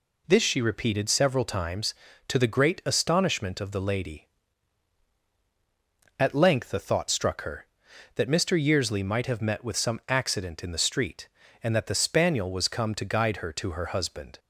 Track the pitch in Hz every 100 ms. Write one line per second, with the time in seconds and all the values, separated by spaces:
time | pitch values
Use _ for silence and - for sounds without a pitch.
0 | _ _ - 208 - 139 113 - 117 104
1 | 104 - 139 131 117 101 85 95 110 -
2 | - - - 131 123 113 147 190 143 -
3 | - 170 185 - 95 90 98 101 98 98
4 | 87 78 _ _ _ _ _ _ _ _
5 | _ _ _ _ _ _ _ _ _ _
6 | _ - 135 139 180 135 - 98 - 101
7 | - - 98 - - 73 - _ _ -
8 | - - 113 165 - 180 143 151 113 101
9 | 98 113 127 113 107 104 120 - - 113
10 | - 131 - - 92 80 90 80 - -
11 | 104 - - _ - _ 117 110 - 101
12 | - 160 175 135 92 92 - - 110 107
13 | 101 110 113 104 87 - 101 82 87 101
14 | 85 - 65 -